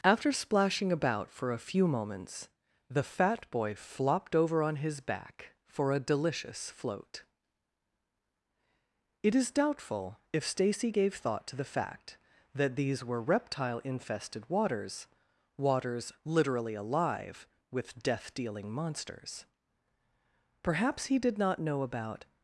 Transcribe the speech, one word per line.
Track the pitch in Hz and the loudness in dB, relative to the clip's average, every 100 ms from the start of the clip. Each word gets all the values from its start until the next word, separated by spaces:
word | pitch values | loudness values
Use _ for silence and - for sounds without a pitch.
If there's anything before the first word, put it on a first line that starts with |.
After | 185 226 - | 6 6 4
splashing | - - 208 196 - 190 | 0 2 4 4 2 0
about | 170 135 107 - | 2 2 0 -4
for | - 127 | -4 -2
a | 117 | -2
few | - 185 180 | 0 4 4
moments | 127 104 101 - - - _ _ _ _ | 4 -2 -6 -10 -12 -14 _ _ _ _
the | 135 | -2
fat | - - 185 233 - | -2 2 2 2 -4
boy | 120 107 | -2 -2
flopped | 104 - - 135 170 - | -4 -12 0 2 2 2
over | 160 165 160 | 2 4 2
on | 156 151 | 0 0
his | 156 147 | -4 -4
back | - 98 - - - _ | -4 -4 -6 -18 -20 _
for | _ - 139 | _ -2 2
a | 139 | 2
delicious | 127 143 151 - 120 113 - | 2 2 2 -2 -8 -10 -12
float. | - 127 101 - - - _ _ _ _ _ _ _ _ _ _ _ _ _ _ _ _ _ _ _ | -6 -6 -6 -10 -18 -18 _ _ _ _ _ _ _ _ _ _ _ _ _ _ _ _ _ _ _
It | 214 | 4
is | 254 247 | 4 2
doubtful | 285 294 285 - 107 92 107 _ | 2 2 0 -4 -4 -4 -10 _
if | 156 | -2
Stacy | - - 190 202 240 | -2 2 2 4 0
gave | 214 196 | 2 2
thought | - 123 104 - | 0 -4 -4 -6
to | 131 | -8
the | 135 | -4
fact | 131 95 - - - _ _ _ | -2 -4 -8 -20 -20 _ _ _
that | 135 139 127 | 0 0 2
these | 139 131 | 0 0
were | 120 120 | -2 -2
reptile | 117 214 - - 123 117 | 2 2 2 -4 -2 -2
infested | 135 131 - 104 - 110 - | -4 -6 -4 -6 -4 -12 -2
waters, | 185 214 113 101 - - _ _ _ _ - | 0 0 -2 -6 -10 -14 _ _ _ _ -2
waters | 139 131 123 120 - - | 2 2 0 -4 -6 -10
literally | 151 165 139 123 113 | 2 4 4 2 -2
alive | 104 107 147 165 104 98 - - _ _ | -6 -2 0 2 -2 -6 -14 -20 _ _
with | 127 - - | -6 -6 -4
death | 135 113 - | -2 -2 -4
dealing | - 117 104 101 | -6 -6 -6 -6
monsters. | 120 165 147 - - - - - _ _ _ _ _ _ _ _ _ _ _ | -4 -4 -6 -10 -12 -14 -16 -18 _ _ _ _ _ _ _ _ _ _ _
Perhaps | - 160 247 269 - | 0 2 0 0 0
he | 269 | 2
did | 240 208 | 2 2
not | 196 - | 0 2
know | 156 143 | -2 -2
about | 131 120 110 - - _ | -2 -4 -6 -8 -14 _